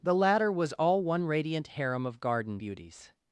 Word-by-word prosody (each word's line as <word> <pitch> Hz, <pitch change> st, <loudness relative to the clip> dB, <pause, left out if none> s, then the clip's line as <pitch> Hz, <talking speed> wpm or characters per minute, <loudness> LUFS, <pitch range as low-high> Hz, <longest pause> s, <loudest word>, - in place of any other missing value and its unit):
The 180 Hz, +1 st, +3 dB
latter 205 Hz, +3 st, +4 dB
was 170 Hz, -6 st, -1 dB
all 180 Hz, +5 st, +3 dB
one 170 Hz, 0 st, 0 dB
radiant 155 Hz, 0 st, -2 dB
harem 130 Hz, -2 st, -3 dB
of 120 Hz, -2 st, -9 dB
garden 115 Hz, -5 st, -3 dB
beauties. 95 Hz, -5 st, -13 dB
155 Hz, 180 wpm, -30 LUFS, 120-175 Hz, -, latter